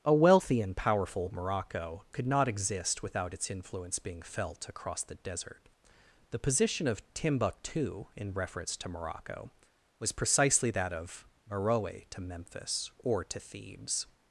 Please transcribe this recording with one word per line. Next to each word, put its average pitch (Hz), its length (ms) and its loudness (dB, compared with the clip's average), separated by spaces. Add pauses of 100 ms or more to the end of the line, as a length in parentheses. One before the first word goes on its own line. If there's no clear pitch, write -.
A 151 120 6
wealthy 160 460 8
and 95 140 -2
powerful 95 560 2
Morocco 90 800 -4
could 135 140 -4
not 135 220 4
exist 101 560 -2
without 92 320 -4
its - 160 -4
influence 92 480 -6
being 85 240 -10
felt - 440 -6
across - 360 -8
the - 100 -10
desert; - 560 -10 (600)
the 120 80 -6
position 156 480 2
of 110 160 0 (100)
Timbuktu 120 1000 -2
in 101 180 -6
reference 90 440 -4
to - 120 -10
Morocco - 600 -8 (480)
was 113 120 -2
precisely 135 600 4
that 92 200 0
of 85 360 -8 (200)
Meroe 101 600 0
to - 100 -10
Memphis - 800 -6
or 104 280 0
to - 140 -10
Thebes. 101 680 -8 (240)